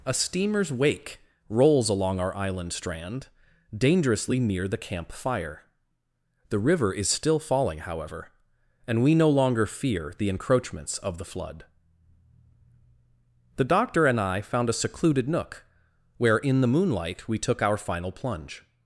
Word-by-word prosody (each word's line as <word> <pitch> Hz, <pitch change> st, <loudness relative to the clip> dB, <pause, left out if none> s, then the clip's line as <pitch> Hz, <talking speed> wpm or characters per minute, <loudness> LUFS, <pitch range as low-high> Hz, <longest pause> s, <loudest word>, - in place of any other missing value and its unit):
A 130 Hz, -, -2 dB
steamer's 200 Hz, +3 st, 0 dB
wake 140 Hz, +4 st, 0 dB, 0.3 s
rolls 130 Hz, +2 st, +5 dB
along 95 Hz, -2 st, 0 dB
our 90 Hz, 0 st, -3 dB
island 95 Hz, -3 st, -5 dB
strand, 90 Hz, +11 st, -8 dB, 0.5 s
dangerously 130 Hz, -, +2 dB
near 95 Hz, -6 st, -1 dB
the 115 Hz, +4 st, -4 dB
camp 85 Hz, -4 st, -9 dB
fire; -, -, -5 dB, 0.9 s
the 110 Hz, -, -1 dB
river 120 Hz, -, +2 dB
is 100 Hz, -1 st, -2 dB
still 155 Hz, -, +3 dB
falling, 135 Hz, -, -1 dB
however, 80 Hz, -1 st, -10 dB, 0.6 s
and 120 Hz, 0 st, +1 dB
we 150 Hz, +4 st, +6 dB
no 160 Hz, -1 st, +6 dB
longer 130 Hz, -6 st, +3 dB
fear 90 Hz, -, -4 dB
the 105 Hz, -3 st, -1 dB
encroachments 95 Hz, -, -1 dB
of 95 Hz, -4 st, -7 dB
the -, -, -12 dB
flood. 80 Hz, -, -11 dB, 1.9 s
The 135 Hz, -, +3 dB
Doctor 175 Hz, -, +3 dB
and 125 Hz, -3 st, +3 dB
I 95 Hz, 0 st, -1 dB
found 120 Hz, +2 st, -1 dB
a 115 Hz, -, -1 dB
secluded 145 Hz, -7 st, +1 dB
nook, 165 Hz, +1 st, -4 dB, 0.5 s
where 115 Hz, -2 st, +4 dB
in 130 Hz, -2 st, +2 dB
the 125 Hz, -1 st, +3 dB
moonlight 135 Hz, -, -1 dB
we 110 Hz, -, -1 dB
took 120 Hz, +3 st, -2 dB
our 105 Hz, 0 st, +2 dB
final 95 Hz, -3 st, -6 dB
plunge. 95 Hz, -, -9 dB
115 Hz, 145 wpm, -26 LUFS, 95-135 Hz, 1.9 s, we